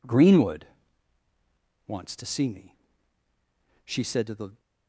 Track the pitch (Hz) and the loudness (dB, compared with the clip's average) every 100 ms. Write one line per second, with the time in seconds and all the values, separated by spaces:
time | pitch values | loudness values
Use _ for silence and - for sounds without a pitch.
0 | 127 120 175 190 101 76 - _ _ _ | 0 6 8 6 4 -6 -16 _ _ _
1 | _ _ _ _ _ _ _ _ - 101 | _ _ _ _ _ _ _ _ -14 -12
2 | - - - - 135 95 92 _ _ _ | -12 -16 -10 -4 -4 -6 -20 _ _ _
3 | _ _ _ _ _ _ _ _ - - | _ _ _ _ _ _ _ _ -10 -8
4 | 117 127 110 104 98 107 _ _ | -4 -6 -6 -10 -14 -16 _ _